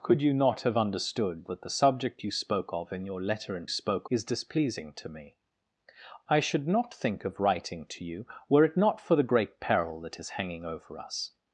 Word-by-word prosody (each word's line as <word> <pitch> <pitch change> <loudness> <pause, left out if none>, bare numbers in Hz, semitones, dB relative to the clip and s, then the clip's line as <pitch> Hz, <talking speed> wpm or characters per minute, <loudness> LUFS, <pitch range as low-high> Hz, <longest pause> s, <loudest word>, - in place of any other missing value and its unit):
Could 175 -4 +5
you 145 -1 +4
not 135 -4 +3
have 120 -2 +1
understood 95 -5 -1
that 90 0 -8
the - - -11
subject 130 -3 +2
you 105 - -4
spoke - - -1
of 85 0 -5
in 95 0 -6
your 95 -1 -7
letter 110 +2 -3
in 85 - -9
spoke - - -1
is 115 -4 +1
displeasing 120 - -2
to - - -11
me? 75 -2 -16 0.9
I 150 0 +6
should 155 -1 0
not 235 +7 +2
think 100 - -3
of - - -5
writing - - 0
to 90 - -9
you 85 +7 -9 0.2
were 145 +2 +8
it 160 +2 0
not 210 +3 +4
for 170 - +3
the 145 - +5
great 120 -5 +1
peril 80 -1 +1
that 80 - -10
is - - -9
hanging 85 -3 -6
over 80 -1 -9
us. - - -6
110 Hz, 210 wpm, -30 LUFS, 90-140 Hz, 0.9 s, were